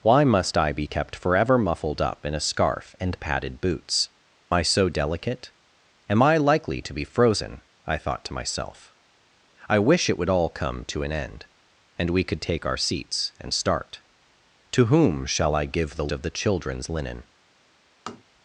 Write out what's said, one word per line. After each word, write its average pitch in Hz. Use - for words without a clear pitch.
Why 127
must 107
I 78
be 76
kept -
forever 104
muffled 80
up 69
in 73
a 78
scarf -
and 92
padded 65
boots? -
"I 87
so 95
delicate? 80
Am 107
I 156
likely 143
to -
be 71
frozen?" 104
I 80
thought -
to -
myself. -
"I 107
wish 143
it 101
would 87
all 87
come 62
to -
an 71
end, 69
and 87
we 90
could -
take 82
our 65
seats -
and -
start." -
"To 123
whom 107
shall 76
I 76
give 78
the 73
of 71
the 85
children's 67
linen?" 64